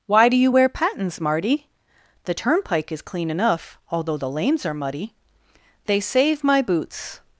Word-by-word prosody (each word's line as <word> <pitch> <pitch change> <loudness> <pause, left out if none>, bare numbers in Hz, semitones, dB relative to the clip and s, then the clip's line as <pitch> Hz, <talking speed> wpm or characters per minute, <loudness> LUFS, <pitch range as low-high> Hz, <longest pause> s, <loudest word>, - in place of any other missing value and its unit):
"Why 220 +3 +7
do 250 - +2
you 255 0 +5
wear 260 0 +6
pattens, 190 -8 -3
Marty? 210 - -1 0.6
The 175 - -2
turnpike 185 - -1
is 155 -1 -6
clean 170 -4 -5
enough, 175 0 -1
although 165 -2 -3
the 135 -2 -5
lanes 265 - -1
are 155 - -2
muddy." 150 +8 -6 0.7
"They 205 -1 +2
save 285 +8 +1
my 280 -1 +4
boots." 180 -10 -4
200 Hz, 160 wpm, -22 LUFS, 160-260 Hz, 0.7 s, Why